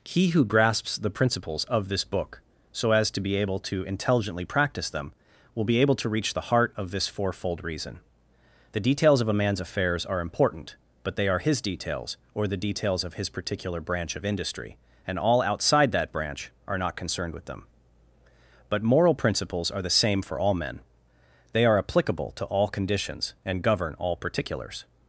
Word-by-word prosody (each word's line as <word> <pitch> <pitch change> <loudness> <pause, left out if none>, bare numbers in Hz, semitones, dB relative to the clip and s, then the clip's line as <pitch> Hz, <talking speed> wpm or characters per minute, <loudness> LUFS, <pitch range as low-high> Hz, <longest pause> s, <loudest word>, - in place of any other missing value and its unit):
He 180 +1 +2
who 165 -5 +5
grasps 110 +1 +3
the 105 - -3
principles 90 - 0
of 110 -5 -1
this 100 -1 +1
book - - -5 0.3
so 115 - 0
as 110 -1 +5
to - - -3
be 100 +1 -1
able 100 -1 -1
to 95 0 -4
intelligently 95 -2 -1
practice 145 +5 0
them, - - -7 0.4
will 110 -2 -1
be 120 +3 +3
able 140 -1 +5
to 120 - -3
reach 110 -2 -1
the - - -5
heart 120 -1 +4
of 95 -4 -6
this 95 -1 0
fourfold 90 -2 -4
reason. 80 -2 -7 0.7
The - - -1
details 140 0 +5
of 110 - -1
a 110 - +2
man's 100 -2 +1
affairs 90 -2 -1
are 95 -2 -2
important, 85 -1 -1 0.3
but - - -5
they 100 -1 +1
are 90 -2 +2
his 150 -1 +1
details 95 -5 -5 0.2
or 105 0 0
the 100 0 -2
details 95 -2 -1
of 85 -3 -10
his - - -3
particular 85 -3 -6
branch 85 -1 -3
of - - -9
industry, 100 -4 -4 0.3
and 95 0 -4
all 120 +6 +4
outside 145 +8 +4
that - - 0
branch - - -6 0.2
are - - -2
not - - -3
concerned 85 -4 -4
with - - -13
them, - - -12 1.1
but 105 +1 -1
moral 155 +7 +6
principles 95 -5 0
are 100 0 -4
the 90 - -5
same 100 +1 +5
for - - -7
all 100 0 +3
men; 85 -2 -5 0.7
they 115 +1 +4
are 110 -3 +6
applicable - - 0
to - - -5
all 100 +1 +1
conditions, 100 -1 -2
and 95 -2 -4
govern 90 -9 +1
all 90 -1 -2
particulars. - - -6
100 Hz, 190 wpm, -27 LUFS, 90-115 Hz, 1.1 s, moral